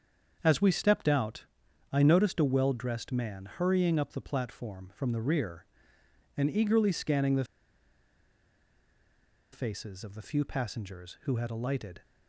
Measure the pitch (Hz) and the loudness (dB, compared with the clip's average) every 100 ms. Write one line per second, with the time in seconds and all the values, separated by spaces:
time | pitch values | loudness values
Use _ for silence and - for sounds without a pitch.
0 | _ _ _ _ 165 147 196 - - 208 | _ _ _ _ 2 4 4 4 2 2
1 | - 143 110 - - _ _ _ _ 139 | 2 0 -2 -8 -20 _ _ _ _ 4
2 | 143 175 202 - 143 131 135 123 123 120 | 6 6 4 2 2 2 0 0 -4 -6
3 | - 127 117 98 95 - 180 185 180 160 | -4 -4 -4 -8 -14 -4 0 2 2 2
4 | 143 135 - 135 123 - 117 95 92 - | 0 -6 -4 -4 -4 -8 -10 -10 -16 -6
5 | 127 117 117 165 98 85 _ _ _ _ | -2 -2 0 0 -2 -8 _ _ _ _
6 | _ _ _ - 143 190 214 220 208 170 | _ _ _ -2 0 2 2 4 2 0
7 | - 143 135 135 131 _ _ _ _ _ | 0 2 2 0 -2 _ _ _ _ _
8 | _ _ _ _ _ _ _ _ _ _ | _ _ _ _ _ _ _ _ _ _
9 | _ _ _ _ _ - 117 98 107 92 | _ _ _ _ _ -8 -6 -6 -12 -12
10 | 104 104 - 143 143 139 117 117 95 90 | -12 -14 -6 -4 -2 -4 -6 -6 -10 -12
11 | 87 - - 120 120 113 123 139 98 85 | -16 -10 -4 -4 -4 -6 -4 -4 -6 -14
12 | _ _ | _ _